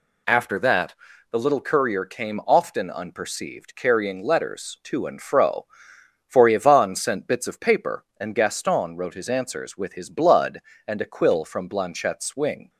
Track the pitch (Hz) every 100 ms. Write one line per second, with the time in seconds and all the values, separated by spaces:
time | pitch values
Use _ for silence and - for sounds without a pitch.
0 | _ _ - 120 - 98 123 98 82 _
1 | - - _ 117 131 139 - 147 131 95
2 | 92 - 107 107 - 151 165 - 92 -
3 | 87 - 87 - 73 60 - - 127 113
4 | 101 95 110 160 67 50 - - - 143
5 | 78 69 - 139 85 - - _ - -
6 | _ _ _ 131 117 107 139 143 101 95
7 | - 98 - 123 - - - 214 - -
8 | _ _ 107 104 107 - - 165 85 82
9 | 90 95 90 127 123 69 64 - 92 -
10 | 82 80 170 101 67 76 _ - - 107
11 | 104 - 156 87 78 104 92 101 90 82
12 | 92 82 - - 143 - -